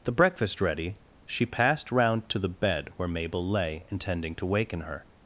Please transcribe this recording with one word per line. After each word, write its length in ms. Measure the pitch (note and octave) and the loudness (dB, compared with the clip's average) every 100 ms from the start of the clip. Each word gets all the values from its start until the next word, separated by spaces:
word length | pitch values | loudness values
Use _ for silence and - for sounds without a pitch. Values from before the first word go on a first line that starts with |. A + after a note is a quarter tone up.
The 80 | - | -2
breakfast 500 | B2 F3+ F3+ G#2 - | 4 4 4 -2 0
ready, 360 | F2+ D#2 E2+ - - - | 0 0 -4 -8 -18 -20
she 200 | - - | -12 -2
passed 460 | A#2+ - B2 D3+ - | -2 2 2 2 0
round 360 | B2 A#2 A2+ - | 4 4 2 -2
to 100 | G#2+ | -2
the 100 | F#2 | -2
bed 400 | F2 G2+ D#2+ C#2+ - | 0 0 0 -4 -6
where 100 | F2+ | -4
Mabel 400 | E2 E2 F2+ F2+ | -2 -2 -2 0
lay, 380 | G#2 E2+ D#2 - | 0 -2 -4 -8
intending 440 | G2 - F2 D#2+ | -6 -4 -4 -4
to 100 | D#2+ | -4
waken 360 | F#2 G#2 A2+ E2+ | 0 0 0 -4
her. 260 | D#2 D2 - - | -6 -10 -12 -20